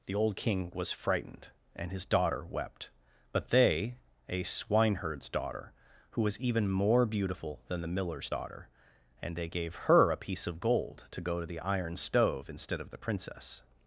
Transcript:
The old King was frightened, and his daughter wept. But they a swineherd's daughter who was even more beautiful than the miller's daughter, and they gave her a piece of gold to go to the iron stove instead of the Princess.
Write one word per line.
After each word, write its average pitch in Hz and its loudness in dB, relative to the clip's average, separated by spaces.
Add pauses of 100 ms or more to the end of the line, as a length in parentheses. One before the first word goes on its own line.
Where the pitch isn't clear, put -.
The 95 -4
old 107 2
King 92 -2
was 90 0
frightened, - -2 (260)
and 87 -4
his 92 -4
daughter 85 2
wept. - -6 (420)
But - -2
they 117 4 (320)
a 92 -2
swineherd's 95 2
daughter 67 -6 (380)
who 117 -2
was 104 2
even 110 2
more 104 4
beautiful 92 -2
than 87 -2
the 85 -4
miller's 87 -2
daughter, - -6 (520)
and 82 -4
they 85 -4
gave 82 -4
her 151 6
a 80 0
piece - -4
of 85 -4
gold 101 -2
to - -8
go 87 -2
to 85 -6
the 82 -8
iron 90 -2
stove 82 0
instead 78 -4
of 69 -8
the - -14
Princess. - -4 (240)